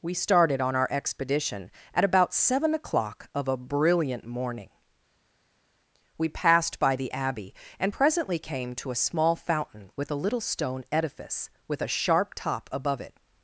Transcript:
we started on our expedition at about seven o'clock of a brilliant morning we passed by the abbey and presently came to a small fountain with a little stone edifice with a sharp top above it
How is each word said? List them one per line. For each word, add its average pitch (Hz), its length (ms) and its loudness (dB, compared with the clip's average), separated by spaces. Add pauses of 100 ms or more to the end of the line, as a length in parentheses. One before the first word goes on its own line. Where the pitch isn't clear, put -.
we 170 140 -4
started 165 440 4
on 131 160 0
our 131 140 2
expedition 135 800 -2 (240)
at 180 100 4
about 185 300 4
seven 285 400 2
o'clock 123 640 -4
of 135 120 0
a 135 100 0
brilliant 143 680 0
morning 120 460 -6 (1500)
we 160 100 0
passed 165 520 2
by 135 160 4
the 131 160 -4
abbey 127 420 -4 (240)
and 196 160 -2
presently 269 480 0
came 127 360 -6
to 127 160 -6
a 120 40 -4
small 165 400 0
fountain 147 600 -4
with 139 140 -4
a 151 60 0
little 214 260 -2
stone 131 500 -4
edifice - 580 -4 (180)
with 147 140 -2
a 110 60 -2
sharp - 460 0
top - 380 -6
above 131 300 -2
it - 120 -12 (300)